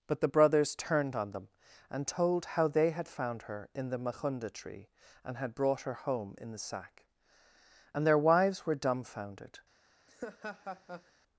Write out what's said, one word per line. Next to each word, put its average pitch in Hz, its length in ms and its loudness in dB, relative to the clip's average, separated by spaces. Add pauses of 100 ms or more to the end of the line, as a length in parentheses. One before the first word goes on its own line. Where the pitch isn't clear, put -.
But 147 140 -2
the 156 60 0
brothers 151 500 6
turned 143 400 -2
on 104 160 -4
them 98 180 -10 (400)
and 139 180 -4
told 175 380 0
how 160 220 2
they 156 240 4
had 160 160 -6
found 120 360 -6
her 104 300 -10
in 131 160 -6
the 127 80 -2
machunda 123 520 -4
tree 101 400 -14 (340)
and 123 140 -10
had 123 180 -6
brought 135 260 2
her 131 120 -6
home 113 440 -4
in 117 140 -12
the 107 60 -12
sack, - 480 -12 (880)
and 151 120 0
their 151 120 6
wives 175 460 4
were 156 120 0
dumbfounded. 117 840 -6 (1800)